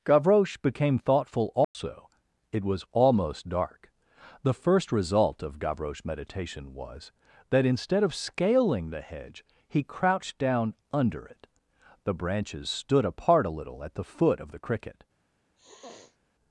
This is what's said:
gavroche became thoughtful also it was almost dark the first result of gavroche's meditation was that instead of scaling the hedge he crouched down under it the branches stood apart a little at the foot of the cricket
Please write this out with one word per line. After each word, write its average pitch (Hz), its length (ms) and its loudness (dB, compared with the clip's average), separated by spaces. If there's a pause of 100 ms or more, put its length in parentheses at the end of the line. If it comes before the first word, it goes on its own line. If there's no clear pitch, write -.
gavroche 175 540 4
became 143 400 0
thoughtful 131 560 0
also - 560 -2 (420)
it 101 140 -4
was 95 260 -2
almost 110 580 2
dark - 420 -4 (500)
the 131 120 2
first 180 380 2
result 98 520 2
of 76 160 -10
gavroche's 76 440 -6
meditation 76 720 -8
was 64 380 -16 (400)
that 131 160 4
instead 127 360 0
of 170 120 -2
scaling 180 760 0
the 80 120 -8
hedge 73 440 -14 (220)
he 147 160 0
crouched - 540 -2
down 120 360 0 (180)
under 117 340 0
it - 200 -20 (600)
the 101 100 -2
branches 85 520 -4
stood - 380 0
apart 139 400 2
a 85 60 -2
little 69 320 -10
at 80 100 -12
the 98 100 -8
foot - 360 0
of 78 120 -14
the - 80 -14
cricket - 440 -8 (1500)